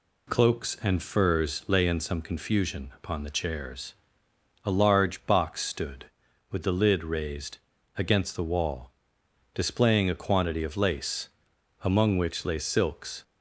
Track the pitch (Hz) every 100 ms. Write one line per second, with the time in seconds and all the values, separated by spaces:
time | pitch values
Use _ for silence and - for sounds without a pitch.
0 | _ _ - - 117 120 - - 101 92
1 | - 104 92 82 78 - - 95 90 85
2 | - 87 - 82 - 104 90 76 69 -
3 | - 80 69 - 87 78 65 65 - _
4 | _ _ _ _ _ _ 104 95 104 98
5 | 95 - - 98 80 - - - 78 69
6 | - _ _ _ _ 95 95 90 104 92
7 | 80 80 76 73 73 - _ _ _ -
8 | 90 101 90 - 82 87 80 67 64 _
9 | _ _ _ _ _ - 92 - 117 107
10 | 92 82 - 95 87 80 78 87 98 71
11 | - - - _ _ _ _ _ 95 98
12 | 107 92 85 - - 78 - - 85 -
13 | - - _ _